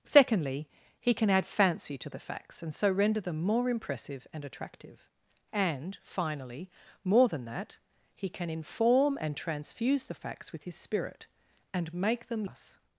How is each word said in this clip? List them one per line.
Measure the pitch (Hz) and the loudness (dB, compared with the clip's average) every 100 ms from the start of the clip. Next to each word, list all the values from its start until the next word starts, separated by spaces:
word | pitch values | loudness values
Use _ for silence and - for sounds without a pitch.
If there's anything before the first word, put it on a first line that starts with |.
Secondly, | - 294 262 202 143 135 151 _ _ _ | 8 8 8 2 0 -4 -8 _ _ _
he | - | 0
can | 226 214 | 2 4
add | 190 | 4
fancy | 180 - 190 165 - 139 | 2 2 4 2 -6 -6
to | 147 | -6
the | 131 | -8
facts | - - - - | -8 -10 -10 -8
and | 165 | -6
so | - 208 | 0 2
render | 190 208 214 | 4 2 2
them | 180 156 | -2 -2
more | 180 233 247 | 0 0 0
impressive | 233 - 131 - 135 - | -2 -4 -6 -6 -10 -8
and | 156 | -10
attractive. | 143 - - - 160 - _ _ _ _ _ | -10 -8 -10 -10 -16 -18 _ _ _ _ _
And, | 208 185 139 160 190 | 0 0 -2 -6 -10
finally, | - - 160 147 127 123 185 - - - | -8 -2 -2 -4 -6 -10 -10 -14 -20 -8
more | 180 214 254 | 2 6 6
than | 143 | 2
that, | 117 123 214 - _ _ _ | -4 -6 -8 -14 _ _ _
he | _ 185 | _ -8
can | - 170 | -4 -4
inform | 160 156 - 226 254 285 277 | -4 -8 2 4 6 4 2
and | 156 | -2
transfuse | 147 - 151 147 - 240 277 | -4 -4 -4 -6 -2 0 2
the | - | -2
facts | 170 120 - - | -8 -8 -8 -10
with | 160 | -10
his | 180 | -8
spirit | - - 208 - - - _ _ _ _ | -10 -2 -2 -2 -8 -20 _ _ _ _
and | 185 156 | -4 -2
make | 175 196 240 - | -2 0 -2 -4
them | 226 | -6
us. | 208 - - - _ | -6 -8 -18 -20 _